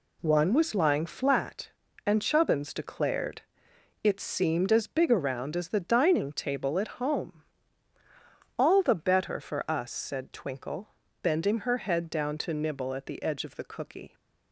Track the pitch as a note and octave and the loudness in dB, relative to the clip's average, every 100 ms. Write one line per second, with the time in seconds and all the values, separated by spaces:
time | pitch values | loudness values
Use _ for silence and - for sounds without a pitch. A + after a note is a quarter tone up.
0 | _ _ D#3+ D3+ D#3+ B3+ D#4+ F3 D#3 D3 | _ _ 2 4 4 2 2 2 2 2
1 | E3+ - C4+ A#3+ C3+ - - _ _ - | -2 -2 0 0 -2 -12 -16 _ _ -6
2 | - G#3+ - D4+ E4 D3 D3 - - - | 0 0 2 2 4 0 -2 -8 -10 -2
3 | D3 G#2 - - _ _ _ _ _ _ | 0 0 -4 -8 _ _ _ _ _ _
4 | G#3+ F#3+ - - E3 E3 F#3+ A3+ - D#4 | -2 -2 -6 -2 0 2 2 2 2 0
5 | D#4+ G#3+ C#3 B2 C#3 E3+ E3+ G#3 E3+ A#3 | 4 4 2 -2 -2 -4 -2 -4 2 2
6 | D#4 D4 C#3+ - - C#3 C#3 E3 G#3+ - | 4 2 0 -4 -4 -2 0 0 -4 -4
7 | B3+ C4 B2+ D#3 _ _ _ _ _ _ | -2 -2 -4 -12 _ _ _ _ _ _
8 | _ - - _ _ - C#4 G4 F4+ F#3 | _ -20 -20 _ _ 0 4 4 4 2
9 | - F#3 F3+ C#3+ - D3 - D3+ A#2+ - | 2 2 0 -8 -4 -4 -2 -4 -4 -10
10 | - C3+ - - - C3 C#3+ D3+ G#3+ _ | -6 -6 -6 -10 -8 -8 -8 -8 -10 _
11 | _ _ F3 D#3 G3 A3 B3 B3 - E3+ | _ _ 0 2 2 0 0 -2 0 -2
12 | E3+ D#3 D3 D3+ - D3+ D#3 C3+ C3 C3 | 0 -2 -2 -2 -4 -2 -2 -2 -4 -4
13 | - C#3+ D#3+ C#3+ C#3 - - - - - | -6 -4 -4 -4 -8 -10 -10 -8 -8 -10
14 | - _ _ _ _ | -14 _ _ _ _